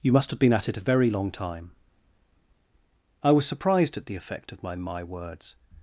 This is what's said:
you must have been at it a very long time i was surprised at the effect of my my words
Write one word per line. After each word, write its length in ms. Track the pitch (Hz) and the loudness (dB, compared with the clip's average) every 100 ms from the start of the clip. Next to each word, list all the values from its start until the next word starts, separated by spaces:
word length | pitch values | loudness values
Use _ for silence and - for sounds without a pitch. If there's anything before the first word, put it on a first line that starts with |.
you 100 | 135 | 6
must 200 | 131 - | 4 2
have 80 | - | 2
been 140 | 127 | 4
at 140 | 110 - | 4 0
it 100 | 110 | -4
a 140 | 98 | 0
very 200 | 131 120 | 2 2
long 180 | 104 98 | 0 -4
time 440 | - 92 85 87 _ _ _ _ _ _ _ _ _ _ _ _ _ _ _ | -6 -10 -10 -14 _ _ _ _ _ _ _ _ _ _ _ _ _ _ _
i 120 | 147 | 4
was 120 | 151 | 4
surprised 520 | 139 143 190 185 156 - | 2 -4 0 2 2 -2
at 100 | - | -8
the 80 | |
effect 380 | 95 - - - | -10 -8 -10 -10
of 100 | 95 | -12
my 140 | 92 90 | -8 -6
my 260 | 87 87 | -6 -8
words 540 | 87 90 85 85 - - _ - | -8 -10 -10 -12 -18 -20 _ -20